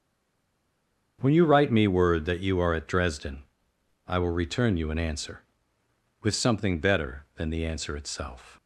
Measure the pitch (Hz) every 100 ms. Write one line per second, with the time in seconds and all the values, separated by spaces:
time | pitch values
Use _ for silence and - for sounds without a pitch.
0 | _ _ _ _ _ _ _ _ _ _
1 | _ _ 131 160 165 143 143 113 104 90
2 | 87 85 78 87 95 92 87 80 76 92
3 | 90 71 73 69 - _ _ _ _ _
4 | - 90 87 85 85 - 120 87 78 78
5 | 82 78 - - _ _ _ _ _ _
6 | _ _ 107 - 127 107 104 85 95 95
7 | 71 71 _ - 80 82 80 78 - 73
8 | 73 - 69 65 - -